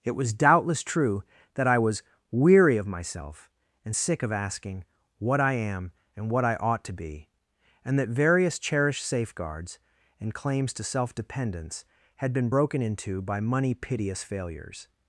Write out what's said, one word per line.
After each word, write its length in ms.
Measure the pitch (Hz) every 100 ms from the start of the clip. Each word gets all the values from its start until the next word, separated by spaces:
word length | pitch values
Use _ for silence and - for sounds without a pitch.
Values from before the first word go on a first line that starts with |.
It 80 | -
was 220 | 123 123
doubtless 500 | 107 147 165 165 160
true 400 | - 165 131 98 - _ _
that 140 | - 127
I 100 | 123
was 260 | 110 101 _ _ _
"Weary 460 | 117 156 190 175 110
of 100 | 101
myself 640 | 87 87 87 73 76 - _ _ _
and 100 | 110
sick 280 | 113 - 165
of 100 | 120
asking 540 | 104 101 - 101 95 - _ _ _
What 220 | 110 139
I 140 | 135
am 380 | 127 107 95 90 _ _ -
and 140 | 110
what 160 | 123 120
I 100 | 113
ought 280 | 113 113 -
to 80 |
be," 360 | 90 82 76 - _ _ _ _ _
and 140 | 123 139
that 120 | 117
various 500 | 120 151 180 180 -
cherished 460 | - 147 143 131 -
safeguards 760 | 127 113 - 82 78 87 - _ _ _ _
and 140 | 110
claims 400 | - 143 135 131
to 100 | -
self 320 | - 131 123 -
dependence 720 | 110 139 120 85 78 - - _ _ -
had 160 | 135
been 160 | 127 120
broken 340 | 135 147 143
into 400 | 113 104 - 95
by 200 | 95 101
money 340 | 110 131 135
piteous 480 | 120 - 120 98 92
failures. 680 | - 98 87 78 - - - _